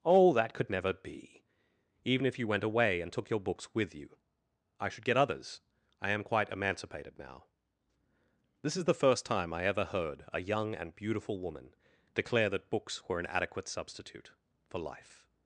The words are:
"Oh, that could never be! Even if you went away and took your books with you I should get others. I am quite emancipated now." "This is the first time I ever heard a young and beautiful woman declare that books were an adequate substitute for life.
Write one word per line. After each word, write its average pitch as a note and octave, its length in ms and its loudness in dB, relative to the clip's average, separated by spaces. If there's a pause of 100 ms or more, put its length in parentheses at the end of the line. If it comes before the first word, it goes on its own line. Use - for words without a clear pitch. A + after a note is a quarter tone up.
"Oh, F#3 300 8
that A2+ 200 2
could - 180 -2
never F#2 240 2
be! - 500 -14 (640)
Even B2+ 200 2
if B2+ 140 0
you A2+ 80 -2
went G2+ 160 0
away G#2+ 380 2
and F2 100 -6
took - 180 -6
your A2 100 0
books F#2 340 -6
with G#2+ 200 0
you C#2+ 220 -16 (640)
I G2+ 100 -4
should G#2+ 160 -12
get B2 120 4
others. G2+ 440 0 (420)
I G2 80 -2
am G#2 120 0
quite G#2+ 280 0
emancipated F#2+ 680 -6
now." C2 280 -18 (1160)
"This - 160 -4
is F3+ 80 -4
the - 160 2
first C3 240 4
time F2 300 -2
I F2 100 -2
ever G2 200 2
heard D#2+ 400 -4 (100)
a F2 80 -2
young G#2+ 320 -2
and E2+ 200 -10
beautiful G#2 440 -4
woman D2 340 -10 (400)
declare A2 380 2
that F#2+ 180 -4
books - 400 -6
were F2 100 -2
an E2+ 60 -4
adequate F2+ 440 -4
substitute - 640 -12 (360)
for F2+ 100 -6
life. - 480 -12 (180)